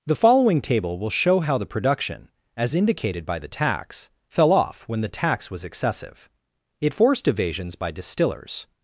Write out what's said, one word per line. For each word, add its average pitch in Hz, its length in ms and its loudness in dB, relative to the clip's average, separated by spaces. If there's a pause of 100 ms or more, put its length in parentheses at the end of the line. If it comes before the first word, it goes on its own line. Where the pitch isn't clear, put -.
The 151 80 2
following 226 480 6
table 90 360 0
will 104 140 -4
show 185 300 2
how 147 180 0
the 101 80 -4
production, 107 600 -4 (280)
as 120 160 0
indicated 131 520 0
by 85 160 -4
the 71 80 -12
tax, - 640 -4 (180)
fell 165 240 4
off - 340 0
when 113 140 -4
the 110 80 -2
tax - 420 -4
was 90 140 -8
excessive. - 640 -4 (520)
It 151 140 0
forced 240 380 2
evasions 90 480 -2
by 85 160 -4
distillers. - 760 -2 (160)